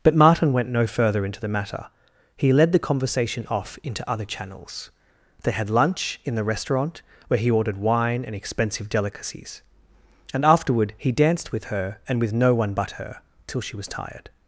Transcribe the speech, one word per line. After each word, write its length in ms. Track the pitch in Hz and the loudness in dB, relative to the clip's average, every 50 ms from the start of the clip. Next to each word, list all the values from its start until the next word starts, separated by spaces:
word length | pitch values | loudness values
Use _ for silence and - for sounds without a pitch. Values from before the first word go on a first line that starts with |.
| _ | _
But 120 | 160 151 | 4 6
Martin 360 | 160 151 160 165 - 175 147 | 8 8 8 6 6 2 2
went 180 | 127 127 117 113 | 2 0 0 0
no 180 | 123 120 117 | 0 0 0
further 380 | 110 - - 117 107 101 104 98 | 0 2 2 2 2 2 0 -2
into 140 | 98 98 - | -4 -6 -6
the 80 | - | -6
matter. 400 | 104 104 104 101 - - - - - _ _ _ _ _ _ _ _ _ | -4 -4 -4 -4 -6 -8 -10 -12 -12 _ _ _ _ _ _ _ _ _
He 180 | - - 131 131 | 0 2 4 6
led 180 | 139 160 170 | 6 6 4
the 80 | 180 175 | 4 0
conversation 680 | - - 143 135 131 127 - 131 117 - - 123 107 - | 2 0 -2 0 0 -2 -2 -2 -2 -2 -4 -8 -6 -4
off 280 | 117 101 98 - - - - | -4 -4 -4 -6 -16 -12 -10
into 260 | 143 110 - - - | -10 -8 -8 -6 -6
other 160 | 120 110 104 | -6 -6 -6
channels. 640 | 104 - - 98 95 95 - - - - - - - _ _ _ _ _ _ _ _ _ _ - | -8 -8 -10 -10 -12 -12 -16 -16 -14 -14 -14 -14 -16 _ _ _ _ _ _ _ _ _ _ -4
They 80 | 123 | -2
had 180 | 107 - 107 101 | -2 -2 -4 0
lunch 500 | 107 117 135 170 185 - - - - - _ | 2 4 4 2 0 -4 -6 -8 -8 -8 _
in 100 | 139 117 | -4 -2
the 80 | 113 104 | -2 -2
restaurant, 580 | 107 107 - - - 143 131 139 165 - - _ _ - _ - | -2 -2 -4 -2 -2 -2 -2 -2 -4 -6 -12 _ _ -20 _ -2
where 120 | - - 101 | -2 0 0
he 120 | 110 120 | 2 2
ordered 260 | 113 110 107 110 98 | 2 2 2 0 -4
wine 480 | 98 101 110 117 117 117 117 120 120 127 | -2 0 2 2 2 2 0 -2 -4 -4
and 100 | 117 110 | -6 -10
expensive 540 | 101 - - - - 113 110 - - 107 107 | -10 -10 -8 -2 -2 -2 -2 -2 -8 -6 -2
delicacies 720 | - 110 101 101 - - - - - - - - - - _ _ _ _ _ _ _ _ _ _ _ _ _ - - | -2 -2 -2 -2 -6 -8 -12 -12 -12 -12 -16 -16 -18 -18 _ _ _ _ _ _ _ _ _ _ _ _ _ -6 -4
and 120 | 131 143 | 2 6
afterward 480 | 156 160 165 - - 127 113 107 104 - | 6 6 6 4 0 2 2 2 0 -2
he 140 | - - 135 120 | -4 -2 -2 2
danced 380 | 147 147 156 170 165 - - | 4 4 4 2 -2 -4 -6
with 140 | - 110 - | -8 -8 -6
her 320 | - 107 98 92 95 101 - _ | -4 -4 -4 -4 -4 -6 -10 _
and 120 | - 127 120 | -2 0 0
with 100 | 117 107 | 0 0
no 240 | 107 117 127 127 123 | 2 4 4 4 4
one 180 | 117 110 101 | 4 2 0
but 220 | 98 104 98 - | 0 -2 -4 -4
her, 260 | - - - 104 107 - _ _ _ _ _ | -6 -10 -12 -12 -12 -16 _ _ _ _ _
till 140 | - - 131 | -8 -8 -6
she 160 | - - - | -6 -6 -10
was 100 | 101 98 | -10 -10
tired. 420 | - - - - - - - _ - _ _ _ | -8 -8 -10 -10 -10 -12 -16 _ -20 _ _ _